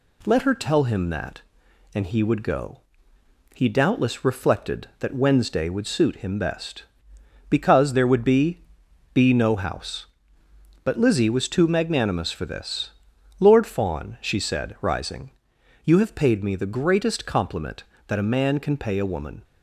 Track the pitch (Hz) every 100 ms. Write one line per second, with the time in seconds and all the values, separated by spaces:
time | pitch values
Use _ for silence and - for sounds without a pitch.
0 | _ _ - 240 269 254 - 151 131 104
1 | 87 78 - - _ _ _ _ _ 107
2 | 87 110 107 110 110 69 52 - _ _
3 | _ _ _ _ _ - 127 120 151 247
4 | 120 - 135 - 147 110 - 60 - _
5 | - 131 139 135 113 80 80 95 107 -
6 | 143 - 95 101 85 - - - - _
7 | _ - - - - - - 147 143 127
8 | 123 123 123 131 156 175 _ _ _ _
9 | _ - 127 123 113 107 92 - - -
10 | - _ _ _ _ - - - - 127
11 | 247 165 110 127 - - 165 165 165 151
12 | 107 87 80 - 90 - - - - _
13 | _ _ _ - 196 226 220 - 101 78
14 | 104 117 - 107 - 80 58 - 98 64
15 | - - 135 _ _ _ _ _ - 170
16 | 220 - 143 107 101 95 101 120 156 196
17 | 226 - - 135 95 87 71 - - _
18 | - 104 104 127 135 143 147 143 113 98
19 | 98 80 73 50 - _